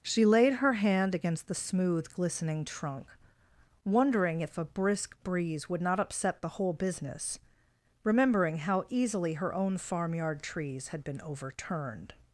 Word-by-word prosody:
She 225 Hz, -1 st, +4 dB
laid 235 Hz, +5 st, +8 dB
her 275 Hz, +2 st, +4 dB
hand 190 Hz, -3 st, +3 dB
against 170 Hz, -1 st, -2 dB
the 185 Hz, -, -4 dB
smooth, 180 Hz, -4 st, 0 dB
glistening 160 Hz, -3 st, -2 dB
trunk, 140 Hz, -3 st, -7 dB, 0.8 s
wondering 205 Hz, -7 st, +4 dB
if 150 Hz, +1 st, -6 dB
a 165 Hz, -, -2 dB
brisk 195 Hz, +5 st, -1 dB
breeze 170 Hz, -5 st, -3 dB
would 175 Hz, -1 st, -2 dB
not 180 Hz, +2 st, +2 dB
upset 190 Hz, -2 st, -1 dB
the 165 Hz, -, -3 dB
whole 185 Hz, +1 st, -1 dB
business, 180 Hz, +2 st, -4 dB, 0.7 s
remembering 215 Hz, -8 st, +4 dB
how 190 Hz, +3 st, 0 dB
easily 220 Hz, -10 st, 0 dB
her 175 Hz, +2 st, -3 dB
own 190 Hz, +1 st, 0 dB
farmyard 165 Hz, -4 st, -3 dB
trees 135 Hz, -5 st, -6 dB
had 160 Hz, -4 st, -9 dB
been 145 Hz, -2 st, -7 dB
overturned. 140 Hz, -, -8 dB
180 Hz, 145 wpm, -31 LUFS, 160-195 Hz, 0.8 s, laid